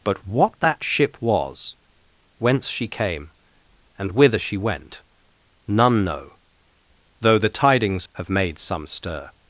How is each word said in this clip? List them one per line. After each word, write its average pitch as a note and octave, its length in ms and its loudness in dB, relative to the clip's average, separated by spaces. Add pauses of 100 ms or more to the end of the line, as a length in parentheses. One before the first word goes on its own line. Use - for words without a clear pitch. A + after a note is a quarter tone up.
But G2 240 -4
what C#3+ 320 0
that - 240 0
ship - 380 0
was, F2 540 -2 (640)
whence B2 280 2
she - 200 -6
came, E2 420 -6 (720)
and G2 140 -6
whither A#2+ 260 6
she - 180 -6
went, F#2 440 -6 (680)
none A2+ 360 4
know, C#2+ 300 -6 (880)
though A2 160 6
the G#2+ 120 2
tidings A2+ 640 2
have - 160 -10
made F#2+ 280 0
some D#2+ 280 -6
stir." D2 440 -8 (200)